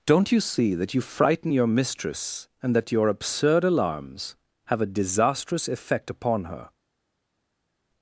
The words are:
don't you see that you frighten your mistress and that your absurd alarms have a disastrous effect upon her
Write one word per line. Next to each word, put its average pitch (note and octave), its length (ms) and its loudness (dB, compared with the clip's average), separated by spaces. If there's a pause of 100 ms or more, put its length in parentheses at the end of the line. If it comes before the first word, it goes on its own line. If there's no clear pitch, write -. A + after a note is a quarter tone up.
don't F3+ 240 6
you A#3 80 4
see A2+ 340 0
that F2+ 200 -2
you C3 80 0
frighten D3+ 520 0
your B2+ 160 4
mistress - 800 -4 (160)
and B2 100 0
that A#2 180 0
your A2 180 2
absurd D3+ 560 0
alarms E2 720 -2 (320)
have A2+ 140 0
a G#2 120 -2
disastrous G#2+ 720 0
effect - 420 -4
upon A2 360 -2
her D#2 240 -12 (1300)